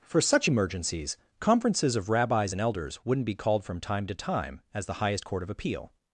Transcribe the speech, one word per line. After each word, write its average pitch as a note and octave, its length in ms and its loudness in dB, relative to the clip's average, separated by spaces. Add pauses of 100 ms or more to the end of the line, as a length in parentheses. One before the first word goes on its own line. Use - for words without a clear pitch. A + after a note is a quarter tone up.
For - 180 2
such C4 300 4
emergencies F2+ 720 0 (200)
conferences G#3 560 2
of G2+ 140 -2
rabbis A2 460 2
and F#2+ 80 -4
elders G2 440 -4
wouldn't B2+ 220 0
be G#2 80 -2
called G#2+ 300 0
from F2+ 160 -6
time G2+ 260 -4
to F#2+ 80 -6
time E2 460 -4 (120)
as G2+ 140 -6
the G2 80 -8
highest G2+ 320 -2
court F#2 180 -4
of F2 60 -8
appeal. G2+ 440 -6 (200)